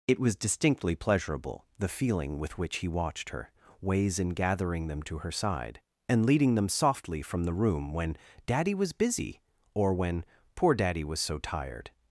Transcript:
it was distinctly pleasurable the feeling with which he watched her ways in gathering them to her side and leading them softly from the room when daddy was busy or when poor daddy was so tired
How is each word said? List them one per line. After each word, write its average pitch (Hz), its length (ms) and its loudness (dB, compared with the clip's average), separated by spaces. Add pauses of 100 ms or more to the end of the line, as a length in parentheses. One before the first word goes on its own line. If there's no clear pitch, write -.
it 127 120 4
was 117 160 4
distinctly 107 600 2
pleasurable 78 680 -2 (120)
the 98 100 0
feeling 80 520 -2
with 76 180 -6
which 87 200 -4
he 92 100 -4
watched 82 420 -4
her - 220 -10 (300)
ways 95 380 2
in 90 100 0
gathering 90 580 0
them 76 160 -4
to 80 160 -8
her 85 120 -6
side 67 480 -4 (300)
and 113 160 4
leading 139 300 6
them 101 140 2
softly 92 520 -2
from 87 240 -2
the 85 80 0
room 82 400 0
when 80 240 -2 (280)
daddy 160 280 0
was 190 200 -2
busy - 480 -2 (320)
or 98 200 4
when 87 320 0 (300)
poor 170 180 4
daddy 90 300 0
was 78 160 -4
so - 180 -2
tired 67 540 -8 (180)